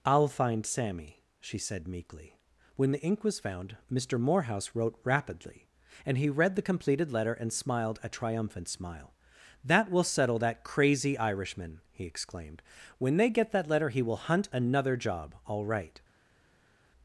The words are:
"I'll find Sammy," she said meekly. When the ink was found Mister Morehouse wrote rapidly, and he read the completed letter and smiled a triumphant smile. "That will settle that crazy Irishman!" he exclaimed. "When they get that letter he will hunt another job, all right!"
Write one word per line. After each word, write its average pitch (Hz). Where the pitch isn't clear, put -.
"I'll 143
find 117
Sammy," 90
she -
said 90
meekly. 85
When 135
the 147
ink 196
was -
found 98
Mister 131
Morehouse 120
wrote 113
rapidly, -
and 135
he 143
read 160
the 196
completed 156
letter 113
and 117
smiled 113
a 113
triumphant 110
smile. 85
"That 190
will 180
settle 120
that 117
crazy 143
Irishman!" 95
he -
exclaimed. 80
"When 135
they 226
get 220
that 185
letter 151
he 123
will 113
hunt 180
another 131
job, 87
all 104
right!" 104